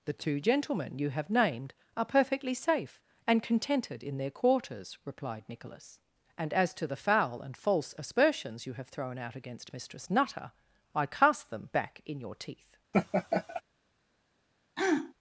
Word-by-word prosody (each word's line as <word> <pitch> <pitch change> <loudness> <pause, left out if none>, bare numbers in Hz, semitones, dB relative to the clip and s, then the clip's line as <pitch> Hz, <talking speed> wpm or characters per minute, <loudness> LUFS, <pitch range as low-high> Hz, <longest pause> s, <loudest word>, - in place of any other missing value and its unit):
"The 150 - -3
two 145 -1 -2
gentlemen 275 - +1
you 145 +1 -1
have 150 +4 -4
named 170 - +2 0.2
are 230 - 0
perfectly 270 -1 +2
safe 320 +5 0 0.3
and 230 -1 +5
contented 240 +3 0
in 140 -1 -6
their 135 0 -4
quarters," 140 - +1
replied 125 -6 -8
Nicholas; 115 0 -15 0.4
"and 160 -2 -3
as 185 -2 +3
to 160 - -4
the 140 - -5
foul 200 - +2
and 135 -2 -11
false 185 -9 0
aspersions 195 - +2
you 130 - -8
have 130 0 -11
thrown 130 -3 -7
out 120 0 -8
against 125 -3 -13
Mistress 125 +7 -11
Nutter, 270 +9 +1 0.4
I - - +2
cast 285 +2 +4
them - - -10
back - - -2
in - - -8
your - - -10
teeth. - - -14
155 Hz, 150 wpm, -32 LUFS, -, 0.4 s, and